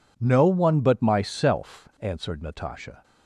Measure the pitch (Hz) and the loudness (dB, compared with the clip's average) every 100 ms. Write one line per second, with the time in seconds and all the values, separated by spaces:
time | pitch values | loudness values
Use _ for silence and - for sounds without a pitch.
0 | _ _ 120 127 170 180 170 156 135 120 | _ _ 2 4 4 4 2 2 2 2
1 | 113 107 101 - 147 76 - - - _ | 2 2 -2 -2 0 0 -6 -20 -20 _
2 | 107 90 - 80 78 - - - - 82 | -8 -8 -10 -10 -10 -10 -12 -12 -18 -20
3 | _ _ | _ _